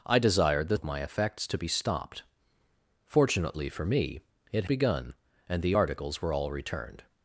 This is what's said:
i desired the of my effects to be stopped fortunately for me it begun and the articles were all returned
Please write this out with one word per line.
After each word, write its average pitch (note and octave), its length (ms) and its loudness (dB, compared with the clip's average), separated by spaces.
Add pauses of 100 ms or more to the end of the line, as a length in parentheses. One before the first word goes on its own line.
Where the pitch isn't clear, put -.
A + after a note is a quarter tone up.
i A#2+ 140 4
desired E2 480 4
the G#2 100 2
of G#2+ 100 0
my C#2+ 180 -4
effects - 460 -4
to - 100 -4
be E2 100 -4
stopped - 560 -4 (800)
fortunately E2+ 640 2
for - 160 -6
me G#2+ 360 -2 (300)
it A2 160 -2
begun G#2 460 0 (360)
and F2 140 0
the F2+ 120 2
articles D2 480 0
were E2 120 -2
all C#2+ 180 -2
returned C2+ 520 -8 (200)